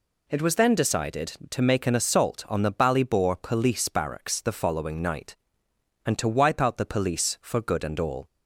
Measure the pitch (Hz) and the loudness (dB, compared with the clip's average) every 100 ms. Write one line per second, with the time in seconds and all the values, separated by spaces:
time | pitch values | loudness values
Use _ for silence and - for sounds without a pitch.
0 | _ _ _ 147 165 160 233 202 139 90 | _ _ _ -2 0 4 4 4 2 0
1 | 73 73 82 - - - 127 127 - 120 | -2 -6 -8 -10 -10 0 2 4 2 0
2 | - 190 104 - - 104 104 101 127 131 | 2 2 2 -2 -4 0 0 2 2 4
3 | 127 104 92 90 - 117 123 110 - 92 | 2 4 2 0 -2 0 0 0 -2 -2
4 | 76 60 - - - - 90 80 78 78 | -4 -8 -8 -4 -4 -2 -2 -2 -4 -4
5 | 87 76 - - _ _ _ _ _ _ | -4 -4 -10 -20 _ _ _ _ _ _
6 | - 110 117 117 147 156 127 - 104 110 | -4 -2 0 2 2 2 -2 -2 -4 -2
7 | 95 82 - - - 120 - 82 78 78 | -2 -2 -4 -6 -4 -4 -2 -2 -2 -4
8 | 80 65 69 _ | -4 -6 -12 _